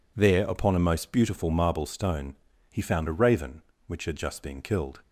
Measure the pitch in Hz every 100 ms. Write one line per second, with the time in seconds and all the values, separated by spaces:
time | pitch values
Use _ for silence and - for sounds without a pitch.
0 | _ - 101 92 101 92 101 90 87 82
1 | - 127 113 - 85 80 85 80 73 -
2 | 98 78 69 - _ _ _ - - 87
3 | 80 80 120 117 65 73 _ _ - 85
4 | - 71 73 - 73 67 - 101 69 69
5 | _